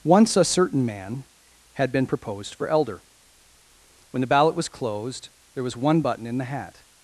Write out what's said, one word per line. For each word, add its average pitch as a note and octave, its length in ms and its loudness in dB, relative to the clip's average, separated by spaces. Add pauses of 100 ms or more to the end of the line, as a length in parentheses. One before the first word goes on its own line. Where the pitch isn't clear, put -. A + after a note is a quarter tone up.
Once G3+ 320 6
a F3+ 80 6
certain D#3 400 2
man A2 400 -8 (500)
had C3 180 -2
been C3 160 0
proposed G2+ 480 -6
for - 120 -6
elder. C3 360 -2 (1040)
When B2+ 120 -4
the C3 60 -2
ballot C#3+ 280 4
was E3 120 -4
closed, A2+ 640 -8 (240)
there C3 100 -6
was A#2+ 140 -6
one D3+ 240 2
button A#2 260 -4
in A#2+ 120 -6
the C3 80 -6
hat. A#2+ 380 -12 (200)